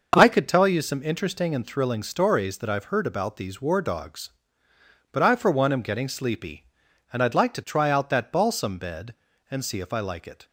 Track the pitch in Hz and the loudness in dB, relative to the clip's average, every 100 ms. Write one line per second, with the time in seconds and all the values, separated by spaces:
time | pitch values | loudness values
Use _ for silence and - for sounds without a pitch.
0 | _ 143 233 - - 175 196 170 - 139 | _ 8 8 6 2 4 4 2 -2 -4
1 | 151 170 190 - 175 139 113 - 127 113 | -4 -4 -4 -2 -2 -2 -4 -2 -2 -2
2 | 104 - 196 160 98 - 107 101 - 202 | -6 0 2 2 0 -4 -4 -4 -2 -4
3 | 151 98 98 - 95 92 143 190 143 85 | -2 -4 -6 -6 -10 -6 -2 -2 -2 -6
4 | 73 - - _ _ _ _ _ _ _ | -8 -14 -18 _ _ _ _ _ _ _
5 | _ 139 185 247 214 135 135 135 113 120 | _ 2 2 4 2 2 2 0 -2 -4
6 | 131 - 127 107 85 73 _ _ _ _ | -4 -4 -4 -4 -8 -14 _ _ _ _
7 | _ 123 123 156 240 - - 151 151 139 | _ 0 2 4 2 -2 -4 0 2 2
8 | 135 131 - 165 226 - 113 92 90 82 | 2 -2 0 0 0 0 -4 -4 -8 -8
9 | 113 - _ _ _ 135 127 101 90 117 | -12 -16 _ _ _ -8 -6 -6 -4 -4
10 | 98 87 85 - - | -4 -8 -12 -18 -20